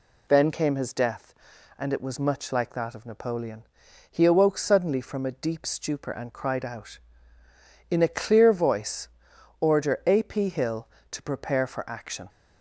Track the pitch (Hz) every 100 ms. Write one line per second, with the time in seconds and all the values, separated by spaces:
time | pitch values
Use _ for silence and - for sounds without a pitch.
0 | _ _ _ 143 151 151 156 135 127 -
1 | 120 110 _ _ - - _ - 139 139
2 | 135 127 143 139 - 123 117 123 117 117
3 | 120 107 123 120 113 110 - _ _ -
4 | _ - 170 175 202 - - 196 175 131
5 | - 135 131 127 156 165 - - - 147
6 | - - 120 - 135 131 127 117 104 -
7 | _ _ - - _ _ _ _ _ 170
8 | 165 - - 220 226 185 156 104 107 -
9 | - _ _ - - _ 160 151 147 127
10 | - 202 - 214 202 156 120 110 - _
11 | _ - - 175 - 135 131 - - 117
12 | - - 95 _ _ _